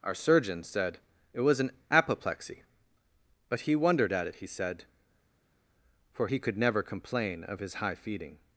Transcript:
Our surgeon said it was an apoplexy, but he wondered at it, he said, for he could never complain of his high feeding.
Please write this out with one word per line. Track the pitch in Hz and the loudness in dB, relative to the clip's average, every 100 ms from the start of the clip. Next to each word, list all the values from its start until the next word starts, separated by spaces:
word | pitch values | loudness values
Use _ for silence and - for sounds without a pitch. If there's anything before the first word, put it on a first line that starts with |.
Our | 95 | -6
surgeon | 92 - 165 104 87 | -2 4 6 4 -6
said | - 104 92 - _ _ _ | -6 -2 -2 -4 _ _ _
it | 120 | 0
was | 127 131 | 2 4
an | 131 - _ | 0 -4 _
apoplexy, | 156 - 120 - - - - - _ _ _ _ _ _ _ _ | 4 4 -2 -2 -6 -10 -16 -20 _ _ _ _ _ _ _ _
but | 120 | -4
he | - | 0
wondered | 151 170 165 104 | 2 4 4 2
at | 95 87 | 0 -2
it, | |
he | - 92 | -8 -12
said, | - 90 87 - _ _ _ _ _ _ _ _ _ _ _ _ | -6 -6 -6 -16 _ _ _ _ _ _ _ _ _ _ _ _
for | - 110 | -4 -2
he | 131 | 0
could | - 101 | -2 0
never | 120 107 | 0 0
complain | - 101 - 123 107 85 | -4 -10 -6 -4 -4 -6
of | - 98 | -10 -8
his | 98 - | -8 -6
high | 101 87 | -6 -6
feeding. | 110 101 76 76 _ | -8 -8 -10 -16 _